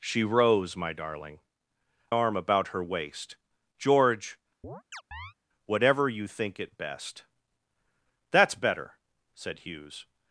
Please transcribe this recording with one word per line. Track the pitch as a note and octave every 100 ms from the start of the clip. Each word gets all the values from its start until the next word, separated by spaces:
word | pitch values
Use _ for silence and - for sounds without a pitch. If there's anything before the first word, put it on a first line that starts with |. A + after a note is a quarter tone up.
She | - A#2+
rose, | G#2+ A#2 A#2+ G#2 F2+
my | F2+ E2+
darling. | D#2 D#2 D2+ D2+ D2+ _ _ _ _ _ _ _
arm | A#2 A2+ G2+
about | E2+ G2 F#2+
her | F#2+
waist. | F2 F2+ D2+ - - - _ _ _ _
"George, | C3+ C#3 B2+ A2 - - _ _ - B4+ _ - _ A#5+ C6+ _ _ _
whatever | - G#2 B2 C#3 C#3
you | G#2+ G#2
think | - G#2+ F2+
it | F2+ -
best." | D2+ C#2 - - _ _ _ _ _ _ _ _ _ _ _
"That's | F3+ G3+
better," | - A2+ E2+ C2 _ _ _ _
said | _ - E2
Hughes. | - D#2+ D2+ - - _ _